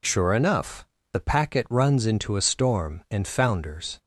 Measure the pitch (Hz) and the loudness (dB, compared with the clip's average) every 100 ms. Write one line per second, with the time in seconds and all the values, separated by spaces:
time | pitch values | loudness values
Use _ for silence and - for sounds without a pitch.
0 | - 107 90 110 170 160 - - - _ | 0 2 2 4 2 0 -2 -12 -20 _
1 | _ - - 143 151 135 - 120 139 135 | _ -6 0 0 0 -2 0 2 4 4
2 | 110 107 - 101 - - 131 107 78 78 | 2 0 0 0 0 0 0 0 -4 -8
3 | _ 104 95 - 127 95 76 76 - - | _ -4 -2 0 0 0 -4 -10 -12 -12